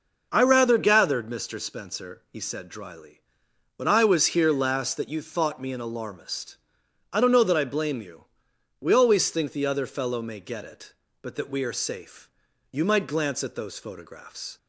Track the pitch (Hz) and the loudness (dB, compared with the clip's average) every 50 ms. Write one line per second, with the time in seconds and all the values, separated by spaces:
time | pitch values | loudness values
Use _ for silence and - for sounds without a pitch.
0 | _ _ _ _ _ _ 156 190 247 262 262 262 262 233 240 214 165 208 208 214 | _ _ _ _ _ _ 2 4 6 6 6 6 6 6 4 4 6 6 6 6
1 | 202 156 139 123 110 110 120 113 - - - 101 - - - 117 101 92 - - | 6 4 2 -2 -2 -4 -6 -8 -6 -8 -8 -8 -8 -8 -10 -12 -12 -10 -10 -10
2 | 98 90 92 - _ _ - 107 - - - 104 90 90 - 107 98 90 87 82 | -10 -12 -14 -16 _ _ -12 -10 -8 -8 -8 -8 -10 -12 -14 -14 -12 -12 -14 -16
3 | 78 76 - _ _ _ _ _ _ _ _ _ _ _ _ - 131 156 196 226 | -18 -20 -20 _ _ _ _ _ _ _ _ _ _ _ _ -4 0 2 4 4
4 | 226 214 185 156 - - - 175 160 160 147 135 135 131 131 135 127 - - - | 6 4 4 4 2 2 2 4 4 4 2 2 0 0 0 -2 -2 -4 -6 -6
5 | 131 110 147 156 139 - - 175 160 151 147 - 131 131 131 123 120 117 117 117 | -6 -6 -6 -8 -8 -6 -2 0 0 0 -2 -6 -8 -8 -6 -6 -6 -6 -6 -6
6 | 113 107 95 85 82 - - - - - - _ _ _ _ _ _ _ _ _ | -6 -8 -10 -12 -10 -10 -10 -10 -10 -14 -20 _ _ _ _ _ _ _ _ _
7 | _ _ - 214 233 247 247 247 226 180 175 156 143 127 123 151 156 151 139 120 | _ _ 0 2 4 4 6 4 4 4 4 2 2 0 -2 -2 -2 -2 -2 -4
8 | 101 90 82 78 - _ _ _ _ _ _ _ _ _ _ _ - 156 208 247 | -6 -10 -16 -20 -20 _ _ _ _ _ _ _ _ _ _ _ 2 4 6 6
9 | 254 233 214 190 - - - 165 151 139 - 147 139 139 139 139 131 117 - 143 | 6 6 6 4 2 0 0 -2 -2 -2 -2 -2 -2 0 0 -2 -4 -4 -4 -4
10 | 131 123 123 120 113 113 110 104 90 - 117 107 101 82 78 _ - - _ _ | -4 -2 -4 -4 -6 -6 -10 -10 -10 -10 -10 -8 -10 -12 -16 _ -20 -20 _ _
11 | _ _ _ _ - - - - 143 139 135 139 131 120 110 - - - 120 92 | _ _ _ _ -14 -8 -6 -6 -6 -4 -4 -2 -2 -2 -4 -4 -6 -6 -6 -8
12 | 82 - - - - _ _ _ _ _ _ _ _ _ - 135 165 202 214 208 | -10 -16 -20 -20 -20 _ _ _ _ _ _ _ _ _ -4 -2 0 2 2 0
13 | 165 123 143 160 151 147 127 - 143 127 - 123 110 98 - - - 110 95 87 | 0 0 -2 -2 0 -2 -2 -4 -6 -6 -6 -8 -8 -8 -10 -12 -12 -12 -12 -12
14 | 85 - 82 78 - - - - - - - _ _ | -14 -16 -18 -18 -18 -18 -16 -14 -14 -14 -14 _ _